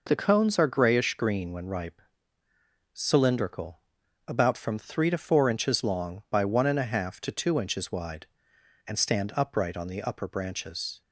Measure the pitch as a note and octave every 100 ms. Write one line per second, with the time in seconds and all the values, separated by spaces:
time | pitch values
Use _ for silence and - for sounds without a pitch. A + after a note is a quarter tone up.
0 | - D3 - G#3 A3 G3 D3+ - A#2+ A#2+
1 | - - A2+ G2+ F2 F2 F2+ F#2 E2+ _
2 | _ _ _ _ _ _ _ _ _ -
3 | - D3 C3 B2 F#2 - E2+ - _ _
4 | _ _ - B2 B2 - - G#2+ - -
5 | E3 E3+ - D#3 C3 A2+ - A#2+ A2+ F#2
6 | F2 F#2 _ G#2 G2+ A#2 C#3 C#3+ A#2+ A2
7 | F#2 - - - F3 D#3 G2 - - F#2
8 | E2+ D#2 - _ _ _ _ _ - A2
9 | - G#2+ G2+ C#3+ C#3 - F2 E2+ F2+ F#2+
10 | A#2+ - F#2+ G2 F#2+ F2+ E2+ E2+ - -
11 | _